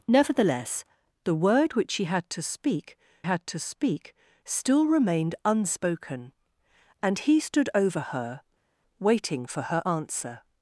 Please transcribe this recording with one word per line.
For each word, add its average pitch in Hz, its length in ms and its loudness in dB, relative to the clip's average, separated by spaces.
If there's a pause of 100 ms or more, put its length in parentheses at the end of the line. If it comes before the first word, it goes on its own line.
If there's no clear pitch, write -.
Nevertheless, 226 760 2 (400)
the 170 120 2
word 220 400 4
which 226 160 0
she 202 140 -2
had 175 260 -2
to - 100 -8
speak - 560 -4 (240)
had 175 260 -2
to 170 100 -8
speak - 560 -4 (300)
still 294 420 2
remained 175 480 2 (100)
unspoken, 175 880 -2 (720)
and 196 160 0
he 302 220 4
stood - 340 0
over 196 260 2
her, 123 420 -8 (560)
waiting 185 460 0
for 135 180 -6
her 165 220 -2
answer. 156 580 -6 (180)